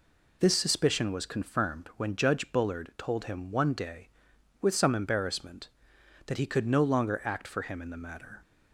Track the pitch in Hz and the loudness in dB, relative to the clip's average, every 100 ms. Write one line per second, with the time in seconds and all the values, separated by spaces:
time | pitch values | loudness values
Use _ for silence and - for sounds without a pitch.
0 | _ _ _ _ 185 - - - 147 - | _ _ _ _ 4 4 2 2 2 2
1 | 107 92 - 104 - - 98 78 - - | 0 -2 -4 -4 -2 0 0 -2 -14 -6
2 | 107 98 131 147 - 127 110 85 82 - | -4 2 2 2 2 2 2 -2 -8 -10
3 | - 113 - 92 92 113 147 120 85 82 | -4 -4 -4 -8 -4 0 2 0 -6 -10
4 | - _ _ _ _ _ 202 190 156 113 | -20 _ _ _ _ _ 0 4 2 2
5 | 101 110 95 - 87 87 - _ _ _ | 2 0 0 -4 -10 -16 -18 _ _ _
6 | - - - 131 139 131 117 139 143 127 | -20 -20 -8 -4 0 0 2 4 4 4
7 | 110 104 113 98 - 104 - 90 85 85 | 2 0 -2 -4 -6 -8 -6 -8 -8 -10
8 | 85 82 - - _ _ _ | -10 -12 -14 -20 _ _ _